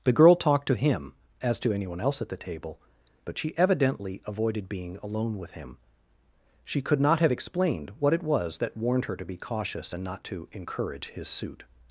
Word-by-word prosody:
The 125 - +5
girl 165 +6 +11
talked 145 -4 +2
to 130 - +4
him 100 - 0 0.3
as 120 -2 +1
to 120 - +1
anyone 95 -3 -4
else 140 +4 +1
at - - -4
the - - -6
table, - - -9 0.5
but - - -8
she 155 +1 -3
evidently 135 - +2
avoided 110 -1 -2
being 90 -2 -7
alone 110 +1 -3
with 95 - -11
him. - - -13 0.9
She 145 - -2
could 140 +1 +1
not 155 +3 +5
have 160 -5 +5
explained 125 - -1
what 145 +1 +4
it 170 +2 +2
was 90 - 0
that - - -3
warned 125 +3 +1
her - - -5
to - - -8
be 95 - -8
cautious 110 -3 -4
and 90 +1 -6
not 95 +1 -7
to 85 -4 -8
encourage 85 -7 -6
his - - -8
suit. - - -2
115 Hz, 200 wpm, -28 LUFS, 95-145 Hz, 0.9 s, girl